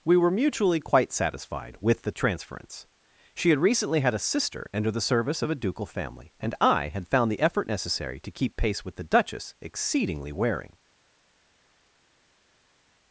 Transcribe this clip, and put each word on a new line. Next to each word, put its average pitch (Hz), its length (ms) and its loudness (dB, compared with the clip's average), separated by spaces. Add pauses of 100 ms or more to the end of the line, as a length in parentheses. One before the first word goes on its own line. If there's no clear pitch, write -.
We 175 140 6
were 175 140 6
mutually 202 480 2
quite 131 320 4
satisfied - 680 -4
with 113 220 2
the 104 100 -2
transference; - 760 -6 (480)
she - 160 4
had 143 80 6
recently 175 400 2
had 131 160 2
a - 120 -4
sister - 460 -4
enter 107 160 0
the 107 180 -2
service 123 360 0
of 151 80 -2
a 160 40 0
ducal 107 300 -4
family, - 540 -10
and 113 200 -4
I 123 280 4
had 90 200 -6
found 120 240 2
the 107 100 -2
effort 170 280 0
necessary 80 520 -4
to - 100 -12
keep - 260 -4
pace 107 260 0
with 92 140 -10
the - 80 -8
duchess - 560 -2
exceedingly 78 720 -4
wearing. 85 460 -4 (2250)